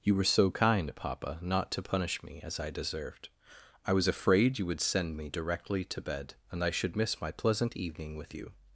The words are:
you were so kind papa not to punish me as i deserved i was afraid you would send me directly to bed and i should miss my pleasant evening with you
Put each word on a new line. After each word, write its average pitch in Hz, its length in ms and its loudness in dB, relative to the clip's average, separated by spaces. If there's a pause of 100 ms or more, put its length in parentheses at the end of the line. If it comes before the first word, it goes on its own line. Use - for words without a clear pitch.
you 104 120 6
were 95 80 2
so 95 280 6
kind 104 440 2
papa 73 460 -4
not 90 300 0
to - 100 -4
punish 90 420 -2
me 76 200 -14
as 78 160 -8
i 78 100 -4
deserved 76 600 -6 (560)
i 98 80 2
was 92 140 4
afraid 101 520 4
you 98 60 0
would 85 160 -2
send 85 360 -2
me 76 120 -6
directly 85 560 -2
to - 160 -8
bed 71 340 -6 (160)
and 87 120 -2
i 87 80 2
should 85 240 -2
miss 110 260 -2
my 78 100 -4
pleasant 117 440 0
evening 78 400 -6
with - 180 -10
you - 180 -10 (240)